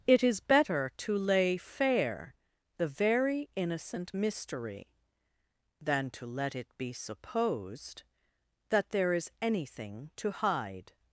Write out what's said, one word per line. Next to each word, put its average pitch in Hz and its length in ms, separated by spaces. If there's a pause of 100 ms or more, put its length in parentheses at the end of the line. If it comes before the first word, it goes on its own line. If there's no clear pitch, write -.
It 254 160
is 240 160
better 170 580
to - 180
lay 190 420
fair 185 760 (420)
the 170 100
very 254 680
innocent 175 600
mystery, 131 760 (920)
than 139 300
to - 140
let 135 300
it 123 120 (100)
be 123 160
supposed 120 1080 (680)
that 208 220
there 185 220
is 170 180 (100)
anything 139 760
to 208 140
hide. 113 640 (200)